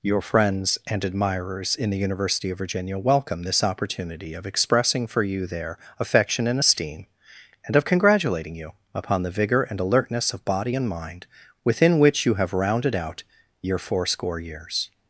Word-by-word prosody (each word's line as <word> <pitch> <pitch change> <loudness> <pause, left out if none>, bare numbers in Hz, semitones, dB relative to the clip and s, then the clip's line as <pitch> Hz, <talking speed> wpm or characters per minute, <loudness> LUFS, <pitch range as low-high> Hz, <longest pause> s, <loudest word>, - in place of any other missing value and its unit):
Your 100 0 0
friends 95 -2 +2
and 100 -3 -3
admirers 95 -1 -2
in 105 - -3
the 100 - -3
University 95 -1 -1
of 90 - -7
Virginia 95 0 -6
welcome 130 -5 0
this 95 0 +3
opportunity 85 -3 -5
of 95 +3 -11
expressing 120 +5 +3
for 110 0 -1
you 95 -2 -4
their 85 -1 -8 0.2
affection 115 - +2
and 125 +3 -1
esteem 85 - +4 0.6
and - - -6
of 145 0 +5
congratulating 180 - +2
you 80 -1 -13 0.2
upon 95 -2 -2
the 90 - -4
vigor 105 +7 +1
and 105 -5 -9
alertness 120 +4 +1
of - - -13
body 100 +6 -2
and 130 -4 -2
mind 85 0 -11 0.4
within 165 +8 +4
which 145 -2 +5
you 120 - +3
have 95 -3 -2
rounded 110 +8 0
out 85 -4 -6 0.4
your 95 0 -2
fourscore 90 -1 -2
years. 80 -1 -5
95 Hz, 165 wpm, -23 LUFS, 90-120 Hz, 0.6 s, of